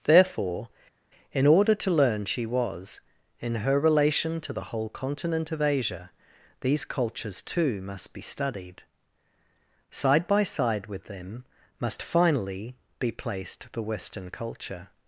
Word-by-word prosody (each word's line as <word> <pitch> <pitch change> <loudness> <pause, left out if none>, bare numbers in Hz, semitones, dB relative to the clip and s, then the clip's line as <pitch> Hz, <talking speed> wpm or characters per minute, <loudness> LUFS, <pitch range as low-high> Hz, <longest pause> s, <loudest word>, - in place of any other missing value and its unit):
Therefore, 155 - +5 0.6
in 135 +1 +3
order 200 +9 +7
to 195 -3 0
learn 120 -9 +3
she 120 +3 -1
was, 115 -6 -3 0.4
in 115 -1 -3
her 135 +6 +2
relation 155 +1 +3
to - - -6
the - - -6
whole 110 -1 -4
continent 160 +6 -3
of 155 -1 -2
Asia, 140 -6 0 0.5
these 145 +4 +3
cultures 115 -5 -3
too 135 - 0
must 100 -1 -7
be - - -10
studied. 100 -11 -3 1.1
Side 145 +5 +3
by 205 +2 +4
side 115 - +1
with 100 -2 -9
them 100 +5 -10 0.3
must 120 -3 -1
finally 125 - +1 0.2
be 120 -3 0
placed 95 -7 -6
the 115 - -4
Western 105 -3 -3
culture. 95 -4 -8
125 Hz, 135 wpm, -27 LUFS, 105-150 Hz, 1.1 s, order